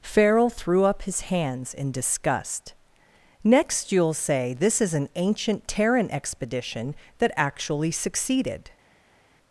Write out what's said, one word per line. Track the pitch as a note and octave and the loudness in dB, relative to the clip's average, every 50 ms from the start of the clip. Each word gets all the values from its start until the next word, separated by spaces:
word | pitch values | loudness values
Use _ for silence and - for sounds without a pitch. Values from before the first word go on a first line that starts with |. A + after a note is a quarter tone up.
Farrell | - - - G#3+ G#3 G#3 G#3+ A3+ A#3+ A#3+ | -14 2 4 6 6 6 6 4 4 2
threw | - - - E3+ F3 F#3 G3 | 0 -4 -2 2 4 4 4
up | G3 G3+ - - | 4 2 0 -6
his | G3 F3+ - | -6 -6 -6
hands | - - F#3 F3 D#3+ C3+ B2+ C3 B2+ - - | -4 -2 -2 -2 0 -2 -4 -6 -8 -10 -8
in | - C#3 C#3 | -6 -6 -4
disgust. | B2+ C3 - - - - - D#3 C3 G#2 - - - - _ - - _ _ _ _ _ _ _ _ _ _ _ _ _ - | -4 -2 -2 -2 -4 -2 0 -2 -2 -2 -4 -8 -10 -10 _ -14 -20 _ _ _ _ _ _ _ _ _ _ _ _ _ 4
"Next | G#3 B3 C#4 D#4+ - - - - - | 6 6 6 4 2 -4 -6 -2 0
you'll | G3 F#3 E3+ D#3+ D#3 | 2 2 2 2 0
say | - - - D3 C3 B2 B2 B2+ | -2 0 0 0 0 0 -2 -2
this | B2 E3+ A3 A3 - | 0 0 0 2 2
is | A#3 F3+ D#3+ | 0 0 0
an | D3 C#3 - _ | -2 -2 -2 _
ancient | F3 F3 G3 G#3+ - - A3+ G3+ G#3 _ | -2 0 0 0 0 0 -2 -2 -2 _
Terran | - - - G#3+ A3+ B3 B3+ G3 - | -6 -2 0 2 2 4 2 0 0
expedition | - C#3 - - - - - A#2 B2+ B2 - - - A#2 A2+ C#3 D3+ - - - _ _ | -4 -6 -6 -8 -8 -8 -8 -6 -6 -6 -6 -6 -8 -6 -6 -8 -8 -10 -16 -20 _ _
that | - A#3 - | 0 0 2
actually | - D3 C#3 - - - - D#3 D3 D#3 E3 | 0 0 0 -2 -6 -6 -4 -2 0 0 -2
succeeded! | D#3+ - - F#3+ - - - - C4 C4 - - - D#2+ - - - _ _ _ _ _ _ _ _ _ _ _ _ _ _ _ | -2 -2 -4 -4 -4 -4 -2 0 0 0 0 -2 -6 -8 -12 -20 -20 _ _ _ _ _ _ _ _ _ _ _ _ _ _ _